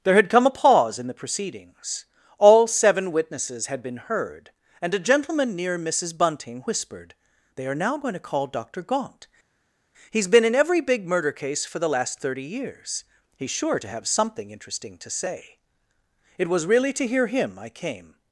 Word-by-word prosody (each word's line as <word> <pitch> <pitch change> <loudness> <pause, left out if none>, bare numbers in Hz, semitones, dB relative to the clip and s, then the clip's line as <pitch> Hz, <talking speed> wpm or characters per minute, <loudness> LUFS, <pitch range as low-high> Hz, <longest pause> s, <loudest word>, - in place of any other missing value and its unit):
There 190 0 +5
had 215 -1 +7
come 240 +4 +7
a - - +7
pause 250 - +5
in 125 0 -9
the 125 - -7
proceedings. 170 - -7 0.3
All 220 +3 +10
seven 200 -5 +3
witnesses 145 -8 -3
had 135 +1 -7
been 125 -2 -10
heard, 115 - -6 0.3
and 175 +3 -3
a 205 - +1
gentleman 275 - +1
near 180 0 -3
Missus 165 +1 -2
Bunting 145 -8 -2
whispered, 90 - -6 0.4
"They 130 - -9
are 135 - -3
now 295 - -1
going 280 -5 -5
to 170 - -10
call 140 -2 -3
Doctor 115 - -9
Gaunt. 265 +9 -5 0.8
He's 220 -4 0
been 235 +3 +8
in 230 - +1
every 330 +6 +4
big 250 - -1
murder 175 -4 0
case 145 +1 -4
for 175 - -9
the 165 - 0
last 125 -3 -2
thirty 135 +1 -6
years. 225 - -8 0.3
He's - - -8
sure 315 -1 -1
to - - -11
have - - -7
something 215 - -1
interesting 100 -3 -10
to - - -16
say. - - -6 0.8
It 185 -1 -1
was 180 -2 0
really 250 +7 +3
to 275 - -1
hear 255 +1 +1
him 230 - -3
I 115 +3 -13
came." 90 -7 -10
180 Hz, 185 wpm, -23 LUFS, -, 0.8 s, All